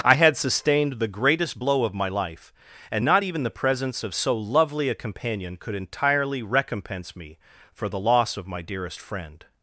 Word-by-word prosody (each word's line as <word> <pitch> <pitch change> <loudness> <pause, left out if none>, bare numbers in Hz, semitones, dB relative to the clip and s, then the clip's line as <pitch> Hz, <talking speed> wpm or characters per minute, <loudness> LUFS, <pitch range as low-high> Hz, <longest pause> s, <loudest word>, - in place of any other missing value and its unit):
I 130 +1 +9
had 155 0 +7
sustained 145 +2 +2
the 115 -2 -2
greatest 140 - +1
blow 135 0 +1
of 110 -4 -1
my 100 -1 -1
life, 95 -4 -5 0.4
and 110 +2 -1
not 195 +9 +5
even 170 -8 -3
the 115 - -5
presence 130 -1 0
of 110 -4 -6
so 100 - +1
lovely 145 +6 +1
a - - 0
companion 100 -4 -6
could 105 +3 -7
entirely 140 +7 0
recompense 105 -7 -2
me 80 -3 -15 0.3
for - - -5
the 95 - -5
loss 120 +2 +3
of 95 -3 -9
my 90 -2 -7
dearest 90 +1 -7
friend. 80 -6 -10
115 Hz, 185 wpm, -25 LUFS, 95-140 Hz, 0.4 s, I